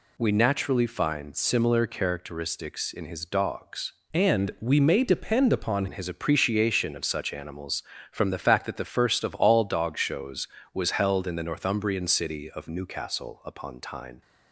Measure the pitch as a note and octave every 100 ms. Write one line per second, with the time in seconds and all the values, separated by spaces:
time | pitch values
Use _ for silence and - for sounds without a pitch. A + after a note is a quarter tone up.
0 | _ - A2+ G#2 A#2+ C#3+ - B2+ A#2 -
1 | D#2+ D#2 D2 D2+ - B2 A#2 A#2 A#2 -
2 | F#2 F2+ - E2 E2 - D#2 - - -
3 | E2 E2 D#2+ G2 F#2+ B1 - - - _
4 | _ E3 G3 G#2+ G2 - A#2 D3 C#3 G3+
5 | C4 F#3 - A3+ C4+ C3+ - G2+ F#2 -
6 | F2 E2+ - D3 - G#2+ A2+ A2 E2+ C#2+
7 | - D#2 - D2 D2 C#2+ C#2+ - - -
8 | - - G2 F#2 - A2 - - G2 -
9 | A#2+ - G2+ - G#2 A2+ G#2 F2 E2 D2+
10 | - D2 C#2 C2+ - - - F#2+ F2+ -
11 | G2 G2 F#2 E2+ E2 E2 A2 G#2+ G2+ F#2+
12 | F2+ - D#2 D2+ D2+ F2+ E2+ E2 F#2 -
13 | B1+ - A#1+ A1+ - - C#2+ B1+ - C2
14 | B1 B1 _ _ _